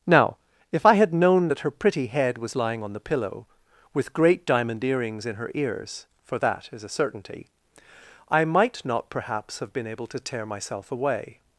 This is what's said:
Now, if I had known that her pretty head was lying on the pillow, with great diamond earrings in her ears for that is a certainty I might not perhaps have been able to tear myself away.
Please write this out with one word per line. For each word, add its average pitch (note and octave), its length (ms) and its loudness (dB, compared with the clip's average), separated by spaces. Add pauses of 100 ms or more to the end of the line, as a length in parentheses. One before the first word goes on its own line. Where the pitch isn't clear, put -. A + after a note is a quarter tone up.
Now, D3+ 300 6 (340)
if E3+ 120 -2
I G#3+ 120 8
had G3 180 4
known F3+ 360 4
that C#3+ 120 -2
her D3+ 120 -2
pretty D#3 340 0
head B2 320 0
was A#2 180 -8
lying A2+ 260 -2
on G2+ 120 -8
the G#2 60 -8
pillow, G#2+ 460 -4 (480)
with C#3 200 -4
great E3+ 320 4
diamond A#2 380 0
earrings A#2 420 -4
in A2 100 -6
her A2+ 180 -8
ears - 520 -6 (200)
for B2+ 120 -8
that A2 340 -2
is G#2+ 120 -14
a G2+ 60 -14
certainty - 600 -6 (800)
I D#3+ 160 4
might E3+ 400 2
not A#2 240 -2
perhaps A2+ 500 -6
have A2+ 140 -8
been A#2 140 -6
able A2+ 200 -8
to B2+ 120 -10
tear A2+ 260 -8
myself G2+ 440 -10
away. B2+ 500 -4 (180)